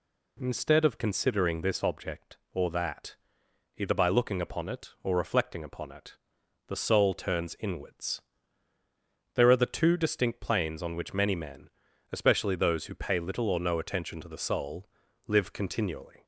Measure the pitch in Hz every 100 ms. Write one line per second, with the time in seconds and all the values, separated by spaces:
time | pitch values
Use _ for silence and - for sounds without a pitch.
0 | _ _ _ - 127 123 - 156 156 -
1 | 107 - 135 101 87 82 92 - 95 82
2 | 82 76 _ - _ 92 90 85 85 -
3 | - - _ _ _ _ _ - 98 101
4 | 90 104 - 95 87 87 85 127 - _
5 | 98 90 85 127 - 85 76 - 73 69
6 | - - _ _ _ _ _ 98 - 107
7 | 101 92 - 87 85 - 104 82 73 _
8 | - - _ _ _ _ _ _ _ _
9 | _ _ _ - 123 127 123 - 165 170
10 | 160 - 120 - - 107 80 80 85 85
11 | 87 95 101 90 76 69 87 _ _ _
12 | _ - 135 113 104 90 90 82 - 98
13 | - 92 85 95 110 87 87 85 - 92
14 | 85 82 76 82 - 92 71 82 - _
15 | _ _ - 104 95 - 98 - 101 71
16 | - -